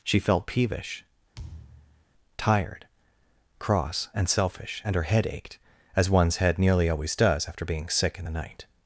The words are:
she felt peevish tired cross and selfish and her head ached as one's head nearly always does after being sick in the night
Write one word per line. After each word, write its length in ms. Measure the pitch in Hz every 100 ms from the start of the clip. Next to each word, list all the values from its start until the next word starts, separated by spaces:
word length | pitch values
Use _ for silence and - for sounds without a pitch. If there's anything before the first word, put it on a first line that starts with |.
she 160 | - 101
felt 280 | - 92 -
peevish 580 | - 120 - - - _ _ _ - - - - - _ _ _ _ _ -
tired 480 | 113 104 - - - _ _ _ _ _ _ _
cross 500 | - 98 71 - -
and 140 | - 87
selfish 560 | - 92 - - -
and 120 | 107 92
her 80 |
head 220 | 80 110 92
ached 320 | - - - _ _ _ -
as 140 | 92
one's 280 | 95 85 -
head 200 | 90 87
nearly 320 | 95 92 82
always 260 | 78 78 -
does 300 | 110 73 -
after 180 | -
being 240 | 82 80 85
sick 300 | - 78 -
in 80 |
the 60 | 82
night 360 | 80 - - - _